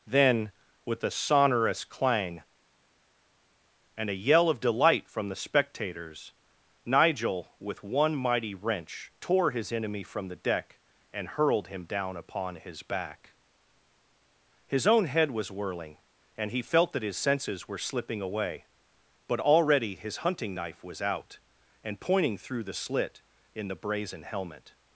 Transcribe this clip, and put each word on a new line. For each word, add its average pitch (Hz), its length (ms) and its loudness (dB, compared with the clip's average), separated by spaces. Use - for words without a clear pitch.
Then, 120 460 4
with 117 180 -2
a 104 80 0
sonorous 127 720 4
clang, 98 580 -2
and 107 140 -4
a 98 40 -2
yell 147 340 4
of 127 120 0
delight 123 480 2
from 101 200 -4
the 95 60 -4
spectators, 85 1000 -4
Nigel 120 760 0
with 101 240 -6
one 143 320 2
mighty 120 400 -2
wrench 92 680 -6
tore 180 300 2
his 120 220 -4
enemy 104 300 -4
from 95 260 -8
the 90 80 -8
deck 101 420 -2
and 98 160 -8
hurled 123 400 2
him 95 160 -8
down 95 320 -4
upon 90 400 -6
his 82 260 -12
back. 87 520 -8
His 135 200 0
own 214 200 6
head 147 240 2
was 110 200 -4
whirling 90 480 -6
and 104 160 -4
he 123 100 -2
felt 165 300 4
that 117 100 -2
his 101 140 -4
senses 135 500 -2
were 98 120 -6
slipping 117 420 -4
away, 95 440 -4
but 120 140 -2
already 147 560 4
his - 220 -8
hunting 117 360 -2
knife 87 300 -8
was 87 180 -10
out 101 380 -4
and 107 160 -6
pointing 170 380 2
through 117 260 -6
the 95 120 -6
slit - 480 -4
in 104 140 -4
the 95 60 -4
brazen 104 460 -4
helmet. 90 540 -8